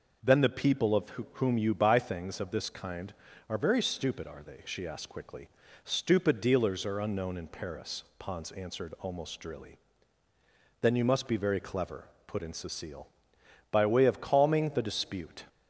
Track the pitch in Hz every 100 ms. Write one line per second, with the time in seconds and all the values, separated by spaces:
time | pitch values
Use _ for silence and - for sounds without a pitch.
0 | _ _ 110 139 131 - 139 135 113 104
1 | - - 107 - 131 120 110 95 107 120
2 | - 90 92 - 92 110 - - 92 87
3 | 98 - - - - 107 151 247 208 -
4 | 135 - 78 76 73 67 - - 87 73
5 | - - - - 69 _ - - - -
6 | - 185 160 113 117 131 110 92 104 101
7 | 107 98 92 90 82 - 95 80 - -
8 | - _ - 87 80 98 90 - 85 85
9 | 95 90 78 - 82 78 - - _ _
10 | _ _ _ _ _ _ _ _ 117 120
11 | 120 131 - 110 101 98 - 95 87 67
12 | - _ - 101 82 - 90 - 82 69
13 | - _ _ _ _ - _ 107 104 120
14 | 131 107 - 139 147 156 156 147 110 -
15 | - 95 80 - - _